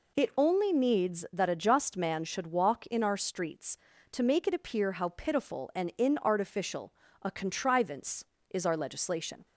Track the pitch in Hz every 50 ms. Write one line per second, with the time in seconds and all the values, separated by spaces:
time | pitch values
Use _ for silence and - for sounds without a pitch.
0 | _ _ _ 277 277 - _ - 285 320 359 392 415 403 359 277 254 247 233 190
1 | 180 185 175 170 175 - - 175 190 175 175 165 160 208 247 285 - - - 185
2 | 175 165 160 160 160 - - 196 170 160 165 175 180 208 233 - - - 233 233
3 | 220 208 202 196 - - - - 180 151 147 _ - - - _ _ _ _ -
4 | _ _ - - 247 240 285 359 - - 359 339 - - - 214 202 196 190 170
5 | 180 175 175 - - - 302 269 - - - 135 131 - _ 185 180 175 - -
6 | 240 269 294 302 - 214 214 202 196 - - 202 180 - - 143 101 - _ _
7 | _ - _ _ - 190 - - 196 190 - - - 262 254 254 226 156 143 131
8 | - - - - - _ _ _ _ _ - 185 165 175 165 156 147 127 - 135
9 | - - 180 165 - - - - 170 _ _